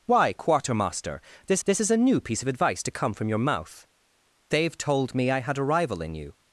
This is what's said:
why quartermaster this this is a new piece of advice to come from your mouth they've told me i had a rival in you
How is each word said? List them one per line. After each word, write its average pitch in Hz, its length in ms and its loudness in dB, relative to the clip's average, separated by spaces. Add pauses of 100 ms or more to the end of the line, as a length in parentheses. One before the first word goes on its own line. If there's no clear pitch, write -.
why 190 280 4
quartermaster 107 880 0 (260)
this 190 180 0
this 196 160 2
is 208 100 0
a 226 60 4
new 233 240 4
piece 113 220 -4
of 127 60 -2
advice 131 360 -2
to - 60 -4
come 120 240 -4
from 110 140 -2
your 107 100 0
mouth 113 480 -4 (640)
they've 156 260 0
told 139 380 0
me 127 160 2
i 131 100 0
had 135 180 -4
a 139 40 -2
rival 139 400 0
in 80 120 -6
you 73 200 -10 (180)